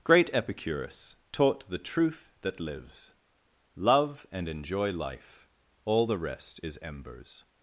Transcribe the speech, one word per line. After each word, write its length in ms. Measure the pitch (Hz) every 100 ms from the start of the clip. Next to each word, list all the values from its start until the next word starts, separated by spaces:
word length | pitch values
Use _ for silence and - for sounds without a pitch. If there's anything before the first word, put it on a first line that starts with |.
Great 280 | - 170 170
Epicurus 840 | 131 - - 82 73 64 - - - _
taught 380 | - 139 92 -
the 80 | 90
truth 540 | - - 165 156 - _
that 180 | 95 -
lives; 540 | 80 69 64 - - _ _ _ _ _ _
Love 500 | 90 101 139 147 139 -
and 180 | 95 82
enjoy 420 | 78 73 95 101
life! 560 | 87 71 64 - - _ _ _ _
All 220 | - 110 113
the 100 | 98
rest 420 | 78 65 - -
is 180 | 82 69
embers. 640 | 82 71 64 62 60 - _ _